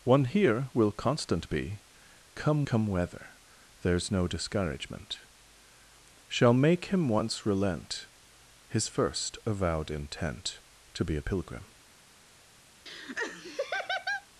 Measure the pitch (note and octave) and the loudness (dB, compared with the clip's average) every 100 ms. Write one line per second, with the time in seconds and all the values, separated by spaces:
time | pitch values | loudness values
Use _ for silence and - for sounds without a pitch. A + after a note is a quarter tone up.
0 | - C3+ B2+ G3+ F#3 A2 C3+ B2+ G#2+ - | 6 6 6 4 4 4 0 4 4 4
1 | A#2 D3+ - F2 - D2+ C2+ G#2 - - | 0 0 0 -2 0 -4 -4 -10 -14 -20
2 | - - - - - D3+ C#3 A2+ G#2+ F#2 | -20 -20 -18 -4 0 0 2 2 2 0
3 | F2 - - - - - - - F#2 F2 | -2 -6 -18 -20 -20 -20 -20 -4 2 2
4 | - F#2+ F2+ E2 - G#2+ F2 C2 - - | 2 0 0 -2 -4 -2 -2 -4 -10 -12
5 | - - - - - - - - - - | -10 -14 -14 -20 -20 -20 -20 -20 -20 -20
6 | - - - - B2 B2 D3 F3 - F#3+ | -20 -20 -8 4 6 8 6 4 0 0
7 | D3 G#2 A2 - A2 G2 G2 D#2 - - | 2 2 0 -4 0 0 0 -2 -8 -12
8 | - - - - - - - A2+ - - | -12 -20 -20 -20 -20 -20 -4 -4 -2 -2
9 | F#2 - - - - G2 F2+ D#2+ D2+ D2+ | -2 -2 -8 -6 -6 -2 0 -2 -4 -8
10 | D2 - D#2+ A#1 - - - - - - | -8 -6 -6 -6 -10 -12 -20 -20 -18 -6
11 | E2+ D2+ - G2 - A#1 - - - - | -2 -2 -2 -4 -4 -14 -16 -20 -20 -20
12 | - - - - - - - - - - | -20 -20 -20 -20 -20 -20 -20 -20 -18 -16
13 | - - A4+ - F4+ D4 C5+ G5 G5 F#5+ | -12 -8 -8 -8 -12 -8 -4 -4 -4 -6
14 | F#5+ G5+ - | -4 -6 -8